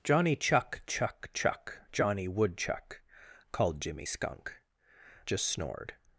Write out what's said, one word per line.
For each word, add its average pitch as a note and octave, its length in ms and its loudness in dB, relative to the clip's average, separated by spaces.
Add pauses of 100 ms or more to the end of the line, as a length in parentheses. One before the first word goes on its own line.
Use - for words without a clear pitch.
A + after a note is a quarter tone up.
"Johnny D#3+ 320 4
Chuck, - 520 0
Chuck, - 440 -4
Chuck! - 500 -2 (100)
Johnny G2+ 360 2
Woodchuck!" - 720 0 (500)
called E2 300 0
Jimmy D2+ 260 -6
Skunk. - 560 -8 (640)
Just - 200 -2
snored. - 500 -6 (220)